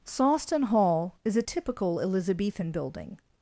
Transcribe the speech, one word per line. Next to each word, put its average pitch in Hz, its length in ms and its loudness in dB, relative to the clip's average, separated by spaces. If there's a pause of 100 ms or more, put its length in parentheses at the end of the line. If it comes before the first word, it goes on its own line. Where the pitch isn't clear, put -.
Sawston 294 600 2
Hall 185 580 2
is 214 140 0
a 233 40 4
typical 220 580 -2
Elizabethan 185 720 -2
building. 139 480 -8 (240)